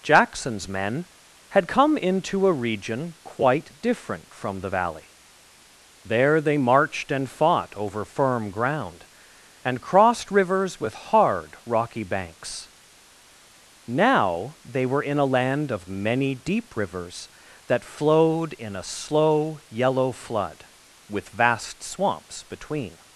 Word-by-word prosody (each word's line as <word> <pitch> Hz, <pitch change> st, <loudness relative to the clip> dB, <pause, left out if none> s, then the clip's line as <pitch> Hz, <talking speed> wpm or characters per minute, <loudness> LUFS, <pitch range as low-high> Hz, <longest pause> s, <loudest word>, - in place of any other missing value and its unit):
Jackson's 100 Hz, -5 st, +4 dB
men 100 Hz, -, -4 dB, 0.4 s
had 195 Hz, -2 st, +3 dB
come 280 Hz, +7 st, +5 dB
into 190 Hz, -, +1 dB
a 190 Hz, -, +5 dB
region 120 Hz, -, -4 dB
quite 130 Hz, +4 st, +1 dB
different 240 Hz, -1 st, -4 dB
from 95 Hz, -1 st, -8 dB
the 100 Hz, -, -6 dB
valley. 90 Hz, -5 st, -4 dB, 0.9 s
There 135 Hz, +8 st, +4 dB
they 150 Hz, -1 st, +1 dB
marched 135 Hz, +4 st, +3 dB
and 135 Hz, -2 st, -1 dB
fought 160 Hz, +6 st, +2 dB
over 105 Hz, 0 st, -6 dB
firm 125 Hz, -7 st, -1 dB
ground, -, -, -4 dB, 0.6 s
and 125 Hz, -1 st, -2 dB
crossed 220 Hz, +4 st, +5 dB
rivers 190 Hz, -2 st, +2 dB
with -, -, -4 dB
hard 215 Hz, -5 st, +2 dB
rocky 115 Hz, -1 st, -2 dB
banks. 95 Hz, -7 st, -7 dB, 1.2 s
Now 120 Hz, -, +2 dB
they 130 Hz, -2 st, -2 dB
were 140 Hz, +3 st, 0 dB
in 145 Hz, 0 st, -2 dB
a 140 Hz, -, +4 dB
land 130 Hz, +2 st, +1 dB
of 95 Hz, -4 st, -6 dB
many 120 Hz, +8 st, -1 dB
deep 170 Hz, -, -4 dB
rivers 90 Hz, -4 st, -7 dB, 0.4 s
that -, -, +1 dB
flowed 160 Hz, +1 st, +2 dB
in 105 Hz, -4 st, -10 dB
a 90 Hz, -, -9 dB
slow 155 Hz, 0 st, +1 dB
yellow 130 Hz, +3 st, +1 dB
flood 105 Hz, -9 st, -6 dB, 0.4 s
with -, -, -7 dB
vast 120 Hz, -1 st, +1 dB
swamps -, -, -4 dB
between. 145 Hz, -9 st, -9 dB
130 Hz, 125 wpm, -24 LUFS, 110-160 Hz, 1.2 s, come